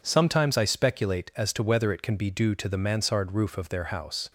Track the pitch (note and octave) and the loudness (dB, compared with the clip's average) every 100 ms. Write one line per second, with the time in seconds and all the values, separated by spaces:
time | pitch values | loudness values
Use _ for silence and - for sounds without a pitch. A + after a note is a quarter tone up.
0 | - D#3 E3 D#3+ D3 B2 G#2 - C3 - | 4 4 4 4 2 2 0 2 0 2
1 | G2+ F2+ - - G#2+ - G#2+ A2+ A2 F2+ | -2 -2 -4 -4 -4 0 2 2 2 -2
2 | - G2+ G2+ F#2+ A2 G#2 G2+ F#2+ G2+ G#2+ | -2 -2 -2 0 0 0 -2 -2 0 0
3 | - G#2+ F#2 G2+ G#2 - F2 F2+ E2+ F2 | 0 0 0 0 -2 -2 -6 -4 -4 -6
4 | D2+ - - | -8 -8 -8